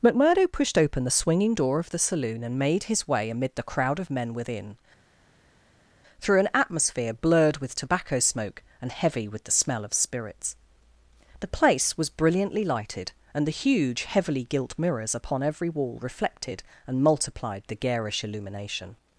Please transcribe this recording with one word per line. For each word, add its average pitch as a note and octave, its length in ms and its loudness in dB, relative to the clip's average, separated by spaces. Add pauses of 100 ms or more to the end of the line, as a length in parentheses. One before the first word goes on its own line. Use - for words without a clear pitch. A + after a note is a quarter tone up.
McMurdo D4+ 480 6
pushed - 280 0
open C#3+ 240 2
the B2 80 0
swinging G3 420 2
door C#3+ 240 0
of E3 140 -4
the G3+ 80 -6
saloon A#2 440 -2
and A#2+ 140 -4
made D3 260 2
his - 240 -2
way A2 220 0
amid B2 240 -2
the - 80 -6
crowd C#3 380 0
of F3+ 100 -8
men A#2+ 240 -4
within, A2+ 440 -6 (1400)
through G3 180 6
an G3+ 140 4
atmosphere D3 580 0
blurred D#3 460 4
with C3+ 180 -8
tobacco C#3+ 440 -2
smoke - 440 -2 (180)
and B2+ 120 -6
heavy A#2+ 340 0
with G#2+ 160 -8
the - 80 -6
smell A2 320 0
of G#2 100 -6
spirits. - 640 -4 (840)
The G3+ 100 -6
place - 460 2
was D#3+ 120 -2
brilliantly F#3 540 2
lighted, A2+ 480 -4 (220)
and D3 120 0
the D#3 60 0
huge, D#3 520 2
heavily D3+ 420 0
gilt C3 340 -4
mirrors C3+ 380 -2
upon C3 260 -2
every D3+ 280 -2
wall C3 300 -4
reflected - 600 -6 (240)
and C3 160 0
multiplied B2+ 640 2
the A2 100 -6
garish A#2 480 -2
illumination. G2+ 760 -8 (200)